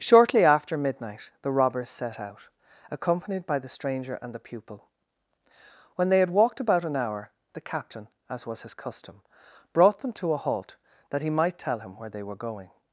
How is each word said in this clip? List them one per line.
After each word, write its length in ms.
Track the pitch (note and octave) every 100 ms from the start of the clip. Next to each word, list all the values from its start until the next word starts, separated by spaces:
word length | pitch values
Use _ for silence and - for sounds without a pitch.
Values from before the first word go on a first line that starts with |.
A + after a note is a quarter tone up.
Shortly 420 | - A#3 A#3 B3
after 360 | E3 D3 - D3+
midnight 500 | C#3 B2+ A2+ G#2+ - _
the 80 | C#3+
robbers 400 | C3+ C3 B2+ B2
set 280 | - A#2+ A2
out, 280 | G#2 G#2 - _ _ - -
accompanied 560 | C#3+ F3 F3 G3+ F#3+
by 140 | E3+ C#3+
the 100 | B2+
Stranger 500 | - C#3 C3 B2+ B2
and 120 | B2
the 60 | A2+
Pupil. 480 | - A#2 - G#2+ _ _ _ _ _ _ _ _ - - _ -
When 120 | F#3
they 120 | F#3+
had 100 | F3+
walked 300 | F3+ A#3 -
about 240 | A3 F3+
an 100 | E3
hour, 380 | C#3+ A#2 G#2 G#2 _ _
the 80 | E3
Captain, 460 | - D#3+ - A2+ A2 _ _
as 160 | B2+ A#2+
was 160 | A2
his 120 | A2+
custom, 480 | - B2+ - - F#2+ _ _ - - _
brought 260 | E3 F#3+ G3+
them 140 | C4
to 200 | - E3+
a 40 | D3+
halt 400 | C#3+ G#2+ F#2+ - _ _ _
that 120 | C#3+
he 80 | D#3
might 280 | D#3 F3 -
tell 220 | - A#2
him 160 | A2 G2
where 120 | A2
they 140 | G#2+
were 140 | G2+ G2+
going. 340 | A#2 G#2+ F#2+ _ _